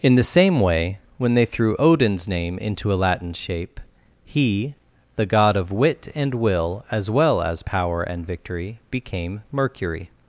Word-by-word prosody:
In 130 -3 +7
the 125 - +6
same 180 +2 +6
way, 90 +1 +1 0.2
when 120 -1 +2
they 120 -1 +6
threw 110 -1 0
Odin's 125 - +4
name 90 -1 -4
into 105 -2 -3
a - - +2
Latin 90 -2 0
shape, 90 0 -6 0.4
he, 125 - -1 0.4
the 110 - 0
god 105 0 +4
of 95 -1 -3
wit 135 +10 +1
and 140 -3 -2
will, 95 -6 -1
as 110 -2 -2
well 145 +6 +3
as 85 0 -3
power 90 -4 -2
and 85 -1 -7
victory, 90 +4 -8
became 105 -6 -6
Mercury. 95 - -3
100 Hz, 165 wpm, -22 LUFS, 90-125 Hz, 0.4 s, In